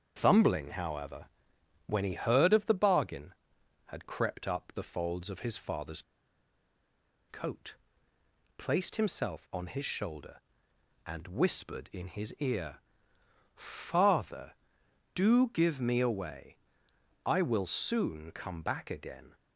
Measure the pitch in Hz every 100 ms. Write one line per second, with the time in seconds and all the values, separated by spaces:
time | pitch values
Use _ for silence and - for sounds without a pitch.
0 | _ - 127 202 160 87 71 - 85 76
1 | 71 71 - _ _ _ _ _ - 107
2 | 98 90 - 127 175 214 - 190 208 175
3 | - 71 73 - _ _ _ _ - 82
4 | - - 110 - - 90 - - - 92
5 | 85 87 90 92 - - - 80 76 80
6 | - _ _ _ _ _ _ _ _ _
7 | _ _ _ - 85 - - - _ _
8 | _ _ _ _ _ - - 135 - -
9 | 214 - 107 80 _ 92 90 135 143 -
10 | 90 78 - - _ _ _ _ _ _
11 | - 82 87 92 180 - - 65 67 92
12 | 87 104 107 - 135 107 78 73 _ _
13 | _ _ _ _ _ - - - - 175
14 | 202 160 - 67 65 - _ _ _ _
15 | _ - 202 247 247 - 170 139 120 123
16 | 123 101 85 69 67 - _ _ _ _
17 | _ _ - 160 156 110 92 - - 240
18 | 151 78 80 - 101 85 82 147 - 78
19 | 76 65 67 _ _